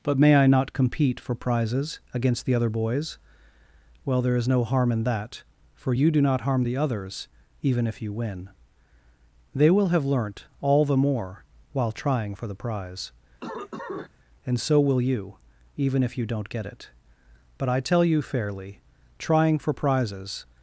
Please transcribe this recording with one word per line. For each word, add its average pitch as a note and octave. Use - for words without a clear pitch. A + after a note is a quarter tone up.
But C#3+
may D3
I C#3
not C3+
compete C3
for -
prizes A#2+
against B2
the B2+
other A#2
boys? A2+
Well, B2+
there B2
is A#2+
no B2+
harm B2
in A2+
that; A2
for -
you C3+
do D3+
not C3+
harm B2+
the B2
others, A#2
even A#2+
if A2
you G#2+
win. G2+
They D3
will G3
have E3
learnt B2
all C#3+
the C#3
more, A#2+
while A#2+
trying A2
for -
the G2+
prize; F#2+
and B2
so D3
will C#3
you, A2+
even C3+
if B2
you A#2+
don't G#2+
get A2
it. -
But C3
I C3
tell F3
you D#3+
fairly, G2+
trying D#3+
for D3+
prizes A#2